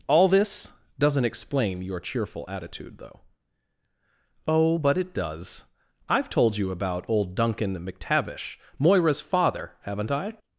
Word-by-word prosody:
"All 160 +7 +7
this 195 +2 +3 0.2
doesn't 145 -3 +3
explain 110 -6 -1
your 95 -1 -5
cheerful 90 - -5
attitude, - - -10
though." - - -17 1.3
"Oh, 160 +1 +4
but 140 +1 +2
it 185 0 -2
does. 80 +1 -5 0.4
I've - - +1
told 110 -3 +3
you 95 -2 -1
about 90 0 -4
old 100 -4 0
Duncan 110 -4 0
McTavish, 95 -2 -2 0.2
Moira's 165 -2 +5
father, 180 -2 0
haven't 105 +4 -4
I?" 205 +11 -3
120 Hz, 130 wpm, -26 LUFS, -, 1.3 s, All